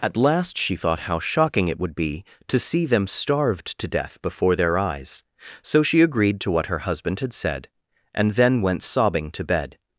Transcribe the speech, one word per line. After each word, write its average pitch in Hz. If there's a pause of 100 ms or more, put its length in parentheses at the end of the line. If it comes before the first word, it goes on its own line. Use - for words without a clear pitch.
At 104
last 156
she -
thought 82
how 85
shocking 156
it 80
would 85
be 80 (240)
to 131
see 170
them 110
starved 139
to -
death 71
before 92
their 85
eyes; 76 (380)
so 151
she 165
agreed 107
to 98
what 82
her 85
husband 87
had 127
said, 71 (460)
and 104
then 123
went 92
sobbing 85
to -
bed. 73 (200)